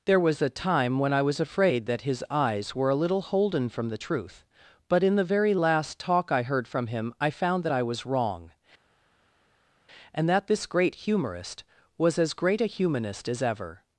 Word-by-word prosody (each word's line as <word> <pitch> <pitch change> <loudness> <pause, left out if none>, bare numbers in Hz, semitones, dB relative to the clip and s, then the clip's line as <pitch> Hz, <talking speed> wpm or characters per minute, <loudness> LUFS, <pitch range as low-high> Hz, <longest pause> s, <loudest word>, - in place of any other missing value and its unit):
There 190 -1 +6
was 160 -4 +2
a 145 - +3
time 130 -5 0
when 140 +1 +1
I 140 - +4
was 145 +1 0
afraid 160 - +2
that 120 0 -2
his 135 -2 -3
eyes 120 -9 -1
were 135 +1 +1
a 135 - +3
little 175 +6 +1
holden 195 -10 0
from 115 +1 -5
the 110 - -6
truth; - - -6 0.4
but 180 +1 +3
in 195 +1 +4
the 195 - +3
very 205 +3 +3
last 160 -5 +1
talk 180 -1 +1
I 125 - +2
heard 130 -2 -2
from 125 -1 -3
him 115 0 -5
I 150 +1 +1
found 180 +2 -1
that 160 - 0
I 130 - +1
was 120 -1 -4
wrong, 105 -10 -2 1.6
and 160 +2 0
that 195 +2 +2
this 210 -1 +1
great 180 -1 +2
humorist 135 - -4 0.3
was 165 +1 +2
as 165 -3 +2
great 195 +6 +1
a - - +3
humanist 150 - -3
as 120 +2 -3
ever. 100 -9 -4
150 Hz, 195 wpm, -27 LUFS, 120-180 Hz, 1.6 s, There